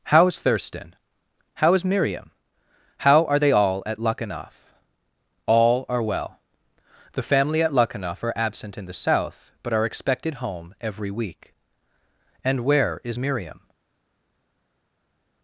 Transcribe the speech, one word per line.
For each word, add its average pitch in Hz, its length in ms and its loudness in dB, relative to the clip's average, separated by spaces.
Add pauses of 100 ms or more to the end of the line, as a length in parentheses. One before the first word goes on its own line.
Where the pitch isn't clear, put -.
"How 165 220 6
is 175 100 -2
Thurston? 95 580 -4 (600)
How 165 180 4
is 180 120 0
Miriam? 180 460 -2 (680)
How 151 260 6
are 143 140 2
they 143 120 4
all 98 340 4
at 110 140 -6
Luckenough?" 110 720 -6 (760)
"All 117 420 4
are 123 140 -2
well; 98 380 -4 (760)
the 123 100 -4
family 147 380 0
at 160 120 0
Luckenough 101 500 0
are 117 120 -4
absent 110 440 -6
in 95 80 -10
the 92 100 -4
South, 101 540 -2 (100)
but 117 120 -4
are 110 120 0
expected 135 500 -4
home 95 460 -8
every 104 300 -6
week." 104 420 -8 (920)
"And 131 220 -2
where 123 380 0
is 117 160 -6
Miriam?" 123 500 -6 (1800)